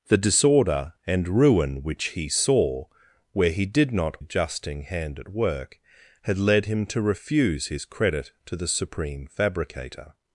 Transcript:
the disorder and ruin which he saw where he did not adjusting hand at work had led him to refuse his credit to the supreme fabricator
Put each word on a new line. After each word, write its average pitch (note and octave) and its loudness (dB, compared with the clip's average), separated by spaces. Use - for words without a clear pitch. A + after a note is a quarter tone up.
the G#2+ 4
disorder G2 2
and F#2 0
ruin F2+ 4
which D2+ -4
he D#2+ -6
saw D2+ 0
where F2 4
he F#2+ 0
did C3 2
not E2+ -2
adjusting D#2 -6
hand D2+ -6
at F#2 -14
work E2+ -4
had F#2+ -2
led G2+ 4
him G#2+ -2
to - -4
refuse G#2 0
his D2 -8
credit D#2 -4
to F2+ -8
the E2+ -6
supreme D2 -6
fabricator D#2+ -6